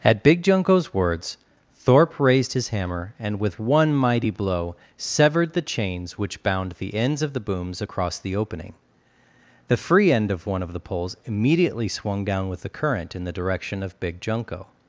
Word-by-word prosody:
At 105 Hz, -1 st, +5 dB
Big 160 Hz, +5 st, +7 dB
Junko's 185 Hz, -, +4 dB
words, 85 Hz, -3 st, -1 dB, 0.4 s
Thorpe 155 Hz, +6 st, +5 dB
raised 130 Hz, -2 st, +4 dB
his 125 Hz, -3 st, -1 dB
hammer 90 Hz, -2 st, -5 dB
and 105 Hz, -2 st, -4 dB
with 105 Hz, -4 st, -3 dB
one 150 Hz, +7 st, +4 dB
mighty 120 Hz, -4 st, +2 dB
blow 90 Hz, -4 st, -3 dB, 0.2 s
severed 160 Hz, +2 st, +3 dB
the 175 Hz, -, +1 dB
chains 90 Hz, -, -5 dB
which 100 Hz, -1 st, -6 dB
bound 95 Hz, -3 st, -1 dB
the 95 Hz, +4 st, -8 dB
ends 135 Hz, +7 st, 0 dB
of 155 Hz, -2 st, -2 dB
the 130 Hz, -, -3 dB
booms 90 Hz, -4 st, -5 dB
across 90 Hz, -4 st, -4 dB
the 95 Hz, -1 st, -6 dB
opening. 105 Hz, +1 st, -5 dB, 1.0 s
The 125 Hz, -, +4 dB
free 180 Hz, -, +5 dB
end 105 Hz, -8 st, +2 dB
of 90 Hz, -5 st, -4 dB
one 95 Hz, -2 st, -2 dB
of 85 Hz, -1 st, -8 dB
the 90 Hz, -, -7 dB
poles 90 Hz, 0 st, -6 dB
immediately 120 Hz, -, +2 dB
swung 100 Hz, +1 st, -4 dB
down 95 Hz, -1 st, -2 dB
with 90 Hz, 0 st, -8 dB
the -, -, -8 dB
current 125 Hz, -, -3 dB
in 90 Hz, -1 st, -7 dB
the 90 Hz, -, -6 dB
direction 95 Hz, +2 st, -4 dB
of 95 Hz, 0 st, -9 dB
Big 90 Hz, 0 st, -6 dB
Junko. 110 Hz, +1 st, -5 dB
105 Hz, 185 wpm, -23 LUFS, 95-135 Hz, 1.0 s, Big